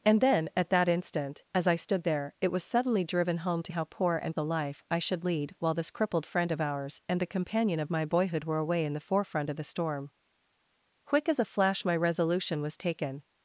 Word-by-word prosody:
And 215 +1 +7
then 210 -11 +4
at 180 -2 +2
that 180 -1 +5
instant, 155 -5 -1
as 185 -1 +2
I 175 - +6
stood 175 +1 -1
there, 150 -4 -1
it 185 - +2
was 180 -1 0
suddenly 240 -4 +2
driven 175 0 0
home 170 -1 -1
to 175 - -8
how 170 -2 -3
poor 170 +2 0
and 165 0 -4
a 155 - 0
life 150 -2 -3
I 170 - +2
should 175 0 0
lead 155 -5 -1
while 165 -1 +1
this 165 0 0
crippled 175 -8 -1
friend 175 -1 0
of 160 - -3
ours 140 -2 -2
and 180 0 0
the 180 - 0
companion 190 0 0
of 150 - -4
my 160 -2 0
boyhood 170 0 +1
were 160 -1 -1
away 165 +1 +1
in 150 - -2
the 150 - -4
forefront 155 -3 -1
of 145 - -4
the 155 - -5
storm. 145 -3 -3 0.9
Quick 290 +2 +2
as 315 - +3
a 240 - +4
flash 195 -1 +1
my 175 -2 +2
resolution 170 -1 +1
was 150 +1 -3
taken. 150 -6 -4
170 Hz, 230 wpm, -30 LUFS, 155-180 Hz, 0.9 s, And